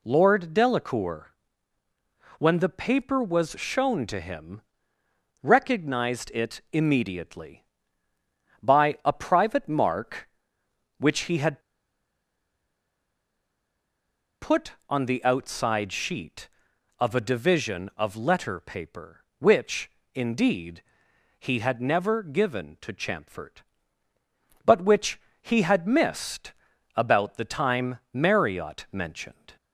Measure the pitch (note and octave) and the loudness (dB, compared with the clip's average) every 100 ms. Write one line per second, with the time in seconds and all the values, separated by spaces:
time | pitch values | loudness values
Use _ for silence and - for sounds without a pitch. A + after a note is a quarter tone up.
0 | A2 C#3+ F#3+ G3+ E3+ D#3+ B3 G#3 - A#2+ | 2 6 6 4 0 2 2 2 -2 -4
1 | F2+ D#2 - _ _ _ _ _ _ _ | -2 -6 -14 _ _ _ _ _ _ _
2 | _ _ - - D#3 E3+ F3+ - - C4 | _ _ -20 2 2 4 0 -2 -2 -2
3 | - C4+ G#3+ E3+ D#3+ - - - C4+ G3 | 0 -2 0 -2 -2 -6 -4 0 0 0
4 | G#2+ G2+ E2 D#2+ D#2+ G#2 _ _ _ _ | -4 -6 -8 -12 -12 -18 _ _ _ _
5 | _ _ _ _ C3 B3+ - A#3+ D3+ B2 | _ _ _ _ 4 4 4 -4 -2 -2
6 | A#2+ B2 - A2+ A2+ - _ D#3 D#3 C3+ | -2 -4 -6 -4 -6 -8 _ 0 2 2
7 | G2 F2+ E2 - D#2 - _ _ _ _ | 0 -6 -10 -14 -16 -18 _ _ _ _
8 | _ _ _ _ _ _ G#2+ C#3+ D3 - | _ _ _ _ _ _ 4 6 6 2
9 | C#3+ - - F3 A3 - - D3+ G2+ E2+ | -2 -2 2 4 4 0 -2 0 2 0
10 | A#2 - - _ _ _ _ _ _ _ | -6 -14 -16 _ _ _ _ _ _ _
11 | C#3 D3+ - E3 D3+ C#3 _ _ _ _ | 0 0 -4 -2 -2 -4 _ _ _ _
12 | _ _ _ _ _ _ _ _ _ _ | _ _ _ _ _ _ _ _ _ _
13 | _ _ _ _ _ _ _ _ _ _ | _ _ _ _ _ _ _ _ _ _
14 | _ _ _ _ - D#4 - - - C#3 | _ _ _ _ 0 0 0 -20 -4 -2
15 | B2+ B2+ B2+ C3 - - A#2+ G#2+ G#2 - | 0 0 2 0 -4 -4 -2 0 -2 -6
16 | - D#3+ D#2 - - _ _ _ _ _ | -6 -8 -10 -16 -20 _ _ _ _ _
17 | A#2+ B2 A2 B2 B2+ E3+ A#2 F2+ F#2+ - | 0 0 0 0 2 2 0 -6 -8 -4
18 | G#2 G#2 C3 F3+ - F2+ - G2 D#2+ F2 | -4 -2 0 0 -2 -8 -8 -12 -12 -14
19 | E2 - _ _ E3+ F3+ - - - _ | -18 -20 _ _ 4 4 2 -10 -10 _
20 | _ C3+ A#2+ A#2 B3+ A2 E2+ E2+ _ _ | _ -4 -4 0 0 0 -8 -16 _ _
21 | _ _ _ _ - B2 A#2+ A#2 B2+ E3+ | _ _ _ _ -4 -2 -2 -2 -2 -2
22 | F#3 A3+ F3 C#3 G#3 A2 D2+ E2 - G2 | 0 -4 -4 -2 -2 -4 -10 -14 -14 -10
23 | - E2+ C#2+ - C#2+ - _ _ _ _ | -8 -8 -10 -16 -16 -18 _ _ _ _
24 | _ _ _ _ _ _ - E3+ F#3 G#3 | _ _ _ _ _ _ 4 4 6 2
25 | - - _ _ - A#3 E3+ G3 E3+ C#4+ | 2 -10 _ _ 0 2 4 2 2 0
26 | C#4 - - - - _ _ _ _ - | 0 -4 -10 -12 -16 _ _ _ _ -4
27 | A2+ A2 G#2 - A#2 - C3+ B2 B2+ B2 | 4 4 2 -8 -8 -4 -2 0 -4 -8
28 | _ B2 E3+ G#3+ C3 F#2 D2+ C#2+ - G2 | _ -2 0 2 0 -4 -8 -12 -10 -8
29 | E2 - - - - - _ | -8 -8 -16 -18 -20 -20 _